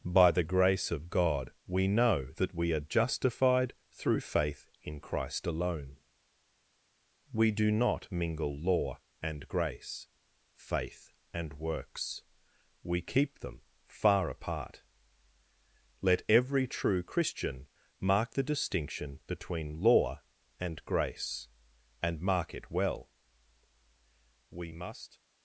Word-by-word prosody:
By 90 0 +7
the 90 0 +2
grace 95 +2 +3
of 85 +1 -4
God 75 -9 +1 0.2
we 95 +1 +2
know 105 - +3
that 95 0 0
we 85 0 0
are 80 - +2
justified 125 - +2 0.2
through - - +1
faith 75 -1 -1
in 75 -1 -8
Christ - - -3
alone. 80 -5 -2 1.4
We 110 0 +5
do 105 0 +3
not 110 +2 +1
mingle 80 -5 -2
law 90 +3 0 0.2
and 80 -2 -5
grace, - - -3 0.5
faith - - -5 0.2
and 80 -3 -5
works. 80 +1 -4 0.6
We 85 0 -1
keep 140 - +1
them - - -10 0.2
far 100 -4 +3
apart. - - -7 1.2
Let 90 -1 +4
every 130 +3 +5
true 90 -5 +1
Christian 80 - -2 0.3
mark 100 +5 +2
the 135 - +2
distinction 75 - -2
between 80 -1 -5
law 115 +3 +5 0.4
and 85 -3 -5
grace, - - -2 0.6
and 85 -2 -1
mark 90 -3 +1
it - - -10
well. - - -1 1.4
We 85 -1 -8
must 85 +2 -10
90 Hz, 115 wpm, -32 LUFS, 80-105 Hz, 1.4 s, By